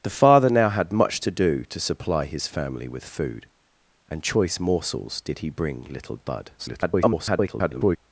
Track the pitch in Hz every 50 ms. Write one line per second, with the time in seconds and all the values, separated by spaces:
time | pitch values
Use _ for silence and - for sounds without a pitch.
0 | - 101 - - 139 139 143 143 127 127 120 117 113 104 101 104 87 85 104 107
1 | - - - - - 107 90 - 95 85 73 65 64 _ - 85 - - 85 _
2 | - 90 85 78 71 69 80 73 - - - 82 73 67 65 60 62 62 62 65
3 | - - - - 78 64 57 55 - _ _ _ _ _ _ _ _ _ _ _
4 | _ _ 78 78 - - - 113 95 87 - - 90 90 90 85 - - - 57
5 | 50 - - - _ - 73 - - 78 - - 82 76 65 60 64 65 67 64
6 | - - 57 58 _ - 64 52 50 - - _ - 60 58 - - 82 82 95
7 | - 117 110 80 - - 98 - 101 - - - - 78 - 131 127 101 85 -
8 | _ _